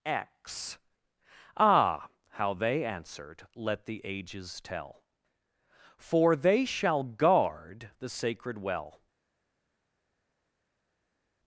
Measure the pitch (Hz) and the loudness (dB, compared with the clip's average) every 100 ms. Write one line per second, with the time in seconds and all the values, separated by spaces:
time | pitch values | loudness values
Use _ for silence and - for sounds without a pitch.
0 | 156 131 - _ - - - - _ _ | -2 -4 -4 _ -16 -12 -12 -14 _ _
1 | _ _ _ - - - 214 175 101 78 | _ _ _ -20 -18 4 6 8 6 2
2 | - _ _ - 101 92 113 147 120 92 | -10 _ _ -4 -2 0 0 0 -4 -6
3 | 80 - 73 85 - - 110 104 - 107 | -10 -16 -16 -16 -20 -8 -4 -4 -6 -10
4 | 98 98 90 101 90 - - 90 69 - | -8 -10 -10 -12 -12 -14 -10 -10 -10 -18
5 | _ _ _ _ _ _ _ _ - _ | _ _ _ _ _ _ _ _ -20 _
6 | - 165 165 156 170 220 262 - 190 151 | 0 4 4 4 4 2 0 -2 0 0
7 | 131 110 160 180 92 76 82 107 110 _ | -4 2 6 6 4 -2 -16 -16 -18 _
8 | 127 - 120 110 127 107 95 87 76 - | -12 -4 -4 -4 -8 -6 -4 -4 -6 -18
9 | _ _ _ _ _ _ _ _ _ _ | _ _ _ _ _ _ _ _ _ _
10 | _ _ _ _ _ _ _ _ _ _ | _ _ _ _ _ _ _ _ _ _
11 | _ _ _ _ | _ _ _ _